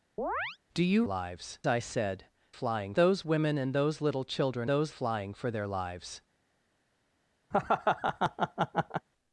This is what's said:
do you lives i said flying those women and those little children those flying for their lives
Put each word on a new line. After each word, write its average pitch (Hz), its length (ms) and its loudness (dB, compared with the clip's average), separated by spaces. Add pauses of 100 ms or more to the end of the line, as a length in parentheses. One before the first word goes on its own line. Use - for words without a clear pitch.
(720)
do 170 120 2
you 202 200 4
lives 90 600 -6
i 123 140 4
said 101 460 -2 (260)
flying 107 440 -4
those 185 300 4
women 156 320 2
and 131 160 0
those 143 280 2
little 139 240 0
children 127 440 0
those 147 280 2
flying 107 440 -2
for - 160 -4
their 104 180 -2
lives 90 520 -6 (3250)